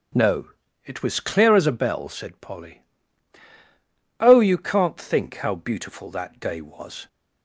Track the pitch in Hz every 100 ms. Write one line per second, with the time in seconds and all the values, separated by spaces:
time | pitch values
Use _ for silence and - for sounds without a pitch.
0 | _ 131 110 80 - _ _ _ - 131
1 | 120 - - - 226 208 151 117 120 73
2 | 71 - 98 _ - 92 82 - _ _
3 | _ _ _ _ - - _ _ _ _
4 | _ _ 233 254 208 180 - 202 180 -
5 | - 147 92 - 117 92 120 104 - -
6 | 95 92 90 _ 98 85 78 - - -
7 | - _ _ _